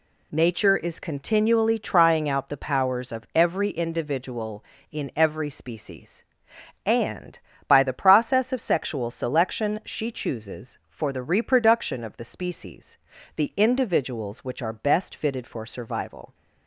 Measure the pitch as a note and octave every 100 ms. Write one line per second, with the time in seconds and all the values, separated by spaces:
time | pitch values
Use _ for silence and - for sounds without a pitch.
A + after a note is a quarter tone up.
0 | _ _ _ D3+ E3+ F3 G3+ F#3+ E3+ D#3+
1 | - C#3+ - G#3+ A3 A3+ A3 A3 - F#3
2 | E3 D#3+ D3+ C#3 - C#3+ - C#3 C3 B2+
3 | B2 A2+ _ D#3+ E3+ F3+ G3+ - E3 E3
4 | D3+ C3+ C3 A#2+ A2 G#2 _ - _ D3+
5 | C#3 - D#3+ D#3 D3 - - A2+ - E2
6 | - - _ _ _ - - _ - B3
7 | D3+ G#2 - - _ _ _ C3+ C3 -
8 | F#3+ G3+ - C4 B3+ B3+ - E3+ - C#3
9 | A#2+ - B2 D3+ F3+ - G#3 G#3 - -
10 | A3+ - F#3+ A#2+ G#2+ F2 A#2+ - _ -
11 | D3 B2+ B2+ F#3+ A3+ B3 A3 A3+ - B2
12 | A#2 - A#2 - F3+ - F2+ B1+ - -
13 | _ - - - D3 - A3 B3+ A3+ E3+
14 | B2+ A#2 G2+ G#2 C3 - A2+ A2+ C#3 D#3+
15 | - - D3+ C3+ B2 A#2 A2 - A2+ A2+
16 | G2 C2+ - _ _ _